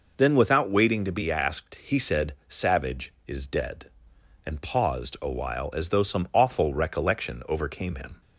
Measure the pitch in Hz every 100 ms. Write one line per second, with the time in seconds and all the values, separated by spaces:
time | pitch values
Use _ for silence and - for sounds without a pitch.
0 | _ - 139 143 104 135 101 98 113 110
1 | 95 90 80 78 69 - _ - - 139
2 | - 76 76 - _ - 92 90 65 64
3 | - _ - 71 65 78 60 - - -
4 | - _ _ - - 76 - 127 95 64
5 | 64 - 71 62 65 60 71 78 87 101
6 | 101 95 87 107 127 - 78 69 80 76
7 | 85 95 - 60 - 78 73 - 90 69
8 | - - _